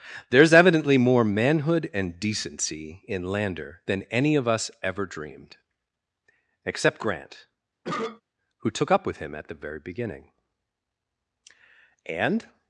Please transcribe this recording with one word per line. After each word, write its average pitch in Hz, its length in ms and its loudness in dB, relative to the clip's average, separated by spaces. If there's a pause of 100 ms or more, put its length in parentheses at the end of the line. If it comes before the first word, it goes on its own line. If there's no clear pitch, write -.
(280)
There's 147 240 8
evidently 160 440 6
more 123 260 4
manhood 143 680 0
and 90 260 -4
decency 80 880 -6
in 95 160 -6
Lander 90 640 -6
than 98 180 -2
any 147 320 0
of 131 120 0
us 113 240 -2 (100)
ever 95 240 -6
dreamed 73 520 -16 (1040)
except - 360 -2
Grant, 85 480 -8 (1120)
who 110 120 -4
took - 200 -4
up - 140 2
with 87 140 -6
him 73 160 -10
at 76 140 -14
the 85 60 -14
very 76 240 -14
beginning." 90 540 -12 (1700)
"And 117 420 -4 (240)